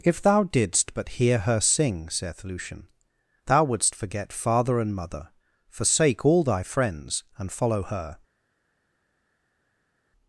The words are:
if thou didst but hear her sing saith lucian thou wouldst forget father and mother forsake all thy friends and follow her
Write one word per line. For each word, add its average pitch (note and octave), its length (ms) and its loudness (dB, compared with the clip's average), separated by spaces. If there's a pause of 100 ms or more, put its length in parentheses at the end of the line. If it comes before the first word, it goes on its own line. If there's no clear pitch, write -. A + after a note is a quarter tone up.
if E3+ 180 2
thou G#3 220 4
didst A#2 500 0
but - 240 -8
hear A#2+ 220 2
her A2 200 0
sing G2 500 0
saith - 340 -8
lucian F#2 440 -12 (580)
thou C#3+ 180 4
wouldst B2 320 0
forget G2+ 380 -8
father A#2+ 460 2
and G#2+ 160 -2
mother E2+ 340 -8 (380)
forsake - 580 2
all E3 180 6
thy G2+ 200 0
friends F#2 600 -2 (140)
and F#2+ 140 -6
follow A2 320 0
her F2 340 -8 (2000)